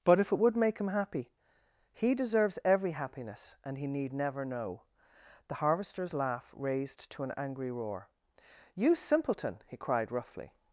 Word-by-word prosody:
"But 175 +1 +9
if 200 - +2
it - - +3
would 235 +1 +6
make 225 -2 +3
him 205 - -1
happy? 190 -11 -2 0.6
He 240 +4 +3
deserves 220 -7 +3
every 190 -1 +5
happiness, 130 -8 -8
and 135 -1 -7
he 145 - -5
need 140 -1 -3
never 140 0 -2
know!" 120 -8 -6 0.6
The - - -7
Harvester's 175 +3 0
laugh 130 -4 -2
raised 135 0 -3
to 140 - -5
an 130 - -5
angry 135 -2 -5
roar. 105 -6 -6 0.7
"You 300 - +6
simpleton!" 310 -1 +2
he - - -13
cried - - -1
roughly. - - -7
145 Hz, 160 wpm, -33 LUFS, 135-205 Hz, 0.7 s, But